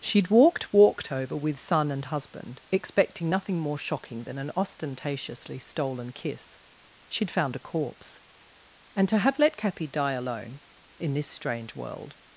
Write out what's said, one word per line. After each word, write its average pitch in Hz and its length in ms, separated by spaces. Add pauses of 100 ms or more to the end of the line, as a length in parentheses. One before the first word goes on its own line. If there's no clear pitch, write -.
She'd 190 280
walked 254 420
walked 202 380
over 131 260
with 147 220
son 151 320
and 139 120
husband, 139 560 (120)
expecting - 580
nothing 170 320
more 147 160
shocking 123 480
than 131 140
an 139 180
ostentatiously 139 1000
stolen 127 540
kiss. - 460 (520)
She'd - 220
found 139 240
a - 40
corpse. - 600 (760)
And 196 120
to 220 100
have 254 220
let 302 180
Cappy 180 300
die 139 260
alone, 123 460 (400)
in 151 140
this 147 140
strange 117 460
world 123 440 (180)